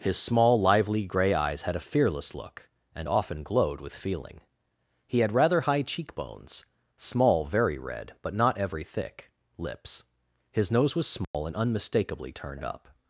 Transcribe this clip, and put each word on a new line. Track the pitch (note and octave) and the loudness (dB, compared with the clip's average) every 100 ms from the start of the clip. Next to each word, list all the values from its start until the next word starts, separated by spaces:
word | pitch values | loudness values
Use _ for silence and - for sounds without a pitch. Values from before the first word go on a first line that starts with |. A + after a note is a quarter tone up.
His | G2 F#2 | -2 -2
small, | - A#2 A#2 A#2+ | 0 4 6 6
lively | F#2 G#2 G#2 G#2+ | 6 6 4 0
gray | F#2+ F#2+ F#2+ | 0 2 2
eyes | F2 D2 D2 | 2 0 -2
had | - | -4
a | E2+ | -4
fearless | - D3 A#2+ D2 - | 0 2 2 0 -6
look, | - - - - _ _ | -10 -12 -16 -20 _ _
and | D2+ | -8
often | D#2+ G2+ - D#2+ | 0 0 0 -8
glowed | D2 A2+ E2 C#2+ | -2 0 0 -2
with | C#2+ | -10
feeling. | - G2 E2+ - - _ _ _ _ _ _ | -8 -4 -4 -6 -18 _ _ _ _ _ _
He | _ A#2+ | _ 2
had | A2 | 2
rather | A2+ D#3+ E3+ | 4 4 4
high | D3 C#3+ | 2 0
cheekbones; | C3+ - D#3+ - B1+ G#1 G#1+ - - _ _ _ | -2 -8 -8 -10 -10 -12 -14 -16 -16 _ _ _
small, | - A#2+ B2+ E2+ | -4 4 4 4
very | D2 G2+ G#2+ C#2+ | 2 0 0 -2
red, | B1+ A#1 G#1+ - | -8 -10 -12 -10
but | D#2 | -6
not | G2+ B2 G2+ | 2 2 2
every | G2 D#2+ | -4 -4
thick, | D#2 - B1 - _ _ _ - | -6 -6 -8 -12 _ _ _ -10
lips; | D#2+ - - - _ _ _ _ _ | -8 -8 -12 -12 _ _ _ _ _
his | - G2+ | -2 2
nose | A#2 C#3+ | 2 2
was | E3+ - | 0 -4
small | - F#2 D2+ D#2 | -4 -6 -6 -6
and | |
unmistakably | - A#2+ G#2+ - A#2 G2 D2 C2 | -2 0 0 0 -2 -2 -6 -10
turned | - C#2 C#2 | -10 -12 -8
up. | B1+ - _ _ | -8 -10 _ _